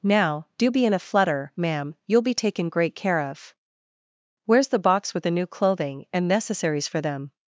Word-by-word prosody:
'Now, 185 -7 +2
do 245 +2 +3
be 255 -1 +3
in 215 - +3
a 190 - +1
flutter, 160 -8 +1
ma'am; 155 -3 -3
you'll 230 +3 +5
be 250 +1 0
taken 200 -7 -1
great 165 -1 0
care 180 -4 0
of. 140 -2 -8 0.9
Where's 250 +5 +5
the 245 - +2
box 190 +1 +2
with 180 - -4
the 175 - +1
new 175 +1 -1
clothing 165 -8 -2
and 180 -1 0
necessaries 180 -7 0
for 160 - -3
them? 140 -2 -6
180 Hz, 190 wpm, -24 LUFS, 155-205 Hz, 0.9 s, you'll